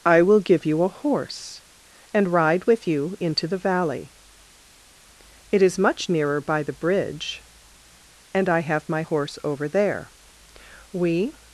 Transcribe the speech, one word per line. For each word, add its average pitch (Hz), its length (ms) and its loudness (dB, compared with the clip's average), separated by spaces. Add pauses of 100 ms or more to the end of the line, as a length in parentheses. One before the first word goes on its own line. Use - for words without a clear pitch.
I 170 180 6
will 208 160 6
give 175 260 2
you 156 160 0
a 180 60 2
horse - 720 -4 (520)
and 202 200 2
ride 170 320 2
with 226 240 2
you 160 300 -2
into 165 300 -4
the 190 100 -4
valley." 180 560 -2 (1400)
"It 196 120 4
is 185 160 2
much 208 280 0
nearer 147 320 0
by 151 220 -2
the 143 120 -6
bridge, 160 680 -4 (880)
and 190 160 0
I 170 120 2
have 151 280 -4
my 160 140 -4
horse 156 460 -4
over 147 240 -4
there." 175 420 -2 (800)
"We 180 440 -2 (180)